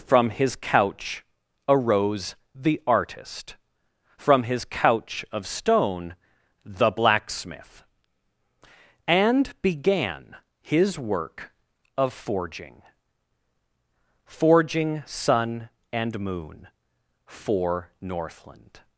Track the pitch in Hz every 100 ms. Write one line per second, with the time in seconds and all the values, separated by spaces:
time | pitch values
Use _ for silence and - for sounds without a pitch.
0 | - 127 117 104 135 - - 127 101 -
1 | - - _ _ _ _ - 139 117 101
2 | 101 104 92 - _ 135 143 156 - 110
3 | 87 - - - - - _ _ _ _
4 | _ _ - 135 117 123 - - 139 113
5 | - - - 110 101 - - 226 117 90
6 | 87 85 _ _ _ _ - 92 113 113
7 | 113 107 - - 92 76 - - _ _
8 | _ _ _ _ _ _ - - _ _
9 | - 175 214 262 269 - 190 156 160 196
10 | 104 71 58 - _ _ - 151 196 170
11 | 113 95 78 - - _ _ _ _ -
12 | 131 - - 98 87 - 71 60 _ _
13 | _ _ _ _ _ _ _ _ _ _
14 | _ _ _ - 160 165 156 160 156 156
15 | - - - 120 117 117 117 _ _ 117
16 | 113 107 98 90 78 78 - _ _ _
17 | _ _ _ - - 98 87 87 85 _
18 | 95 87 80 - - 60 - - _